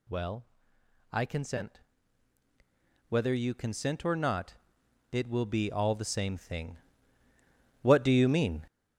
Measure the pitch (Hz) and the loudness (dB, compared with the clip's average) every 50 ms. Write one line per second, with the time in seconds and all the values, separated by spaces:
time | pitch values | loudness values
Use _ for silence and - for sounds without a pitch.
0 | _ - 95 87 87 87 104 120 120 _ _ _ _ _ _ _ _ _ _ _ | _ -8 -6 -6 -4 -6 -8 -10 -12 _ _ _ _ _ _ _ _ _ _ _
1 | _ _ - 110 127 - - 147 139 - - 113 - - _ - _ _ _ _ | _ _ -4 -4 -4 -2 -4 -6 -6 -4 -6 -6 -6 -10 _ -20 _ _ _ _
2 | _ _ _ _ _ _ _ _ _ _ _ _ _ _ _ _ _ _ _ _ | _ _ _ _ _ _ _ _ _ _ _ _ _ _ _ _ _ _ _ _
3 | _ _ 117 117 113 127 127 123 120 123 120 - - 113 107 - - 139 151 - | _ _ -2 0 2 2 0 0 0 -2 -4 -4 -6 -6 -6 -4 -4 -4 -4 -2
4 | - 170 170 160 156 139 104 90 - - - _ _ _ _ _ _ _ _ _ | -2 -2 -2 0 0 0 0 -2 -4 -8 -18 _ _ _ _ _ _ _ _ _
5 | _ _ - 123 123 120 117 120 120 104 107 110 104 101 101 104 104 107 110 107 | _ _ -4 -4 -4 -2 -2 -2 -2 0 0 0 0 0 0 0 0 0 0 0
6 | 107 - - 107 98 98 95 90 - - 90 82 80 80 85 - _ _ _ _ | -4 -4 -4 -2 -2 -2 -4 -6 -8 -8 -8 -8 -6 -8 -12 -16 _ _ _ _
7 | _ _ _ _ _ _ _ _ _ _ _ _ _ _ _ _ - 120 147 143 | _ _ _ _ _ _ _ _ _ _ _ _ _ _ _ _ 6 6 6 6
8 | 127 131 131 127 127 131 143 175 156 95 80 76 80 - _ _ _ _ _ | 6 4 6 6 6 6 4 2 0 0 -2 -6 -10 -12 _ _ _ _ _